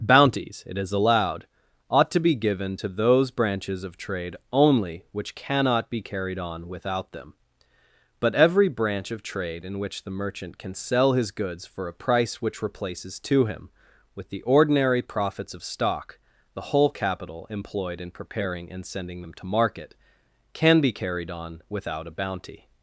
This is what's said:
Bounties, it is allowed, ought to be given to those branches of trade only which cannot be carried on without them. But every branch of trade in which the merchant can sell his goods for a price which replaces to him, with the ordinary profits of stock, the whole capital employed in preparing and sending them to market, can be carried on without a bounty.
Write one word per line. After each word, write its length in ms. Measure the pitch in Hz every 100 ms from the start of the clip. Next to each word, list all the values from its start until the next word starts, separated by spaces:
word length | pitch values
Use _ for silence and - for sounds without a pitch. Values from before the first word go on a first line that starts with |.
Bounties, 600 | 104 135 139 104 - -
it 140 | - 92
is 120 | 95
allowed, 540 | 101 107 117 92 82 - _ _ _ _
ought 220 | 127 151
to 100 | 175
be 140 | 165
given 420 | 131 107 95 95
to 120 | 95 101
those 460 | 92 113 131 131
branches 500 | - 110 98 - 95
of 140 | 92 -
trade 400 | - 92 87 90 _
only 500 | 135 151 131 92 82 _
which 260 | 104 -
cannot 540 | - - 139 135 120 110
be 140 | 117
carried 360 | - 98 95 92
on 300 | 87 82 85
without 440 | 90 95 95 -
them. 200 | 80 71 - _ _ _ _ _ _ _ _
But 140 | 117
every 340 | 120 170 185 196
branch 420 | 113 110 101 95
of 120 | 113
trade 420 | - 101 87 85
in 140 | 92 98
which 260 | 101 -
the 60 | -
merchant 480 | 95 101 - 90 -
can 160 | -
sell 380 | 92 - 123 135
his 180 | 127 107
goods 340 | - 98 87
for 240 | - - 90
a 60 |
price 480 | - - 120 117 -
which 180 | 113 -
replaces 580 | 107 - 95 90 95 -
to 260 | - 139 113
him, 240 | 80 87 _ _ _ _
with 140 | - -
the 140 | 101
ordinary 580 | 117 139 156 143 135 123
profits 540 | - 107 101 - 98
of 100 | 87
stock, 540 | - - 113 80 - - _ _ _
the 200 | - -
whole 180 | 143 143
capital 560 | - 98 92 87 82 -
employed 500 | 107 95 101 90 87
in 120 | 87
preparing 600 | - - - 98 90 85
and 140 | 92
sending 380 | - 98 87 90
them 120 | 87
to 120 | - 92
market, 480 | 110 117 - 73 _ _ _ _ _ _
can 260 | - 160 165
be 120 | 139
carried 380 | - 95 87 85
on 320 | 85 82 82 _
without 380 | 104 90 78 82
a 40 |
bounty. 560 | 82 95 92 - 82 _ _